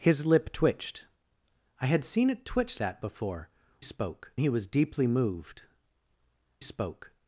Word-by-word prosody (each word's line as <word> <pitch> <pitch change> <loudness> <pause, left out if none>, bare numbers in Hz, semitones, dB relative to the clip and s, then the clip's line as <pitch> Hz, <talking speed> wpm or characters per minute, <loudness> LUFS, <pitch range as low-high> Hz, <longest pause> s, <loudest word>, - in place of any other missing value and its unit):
His 160 -3 +5
lip 160 0 +5
twitched - - 0 0.7
I - - -1
had 150 +2 +4
seen 245 - +4
it 255 -1 -6
twitch 250 - -1
that 105 -4 -3
before, 100 -5 -6 0.3
spoke - - -5
he 145 +3 +3
was 115 -6 +1
deeply 140 +2 +2
moved. 115 -9 -1 1.0
Spoke. - - -5
135 Hz, 130 wpm, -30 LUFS, 110-165 Hz, 1.0 s, His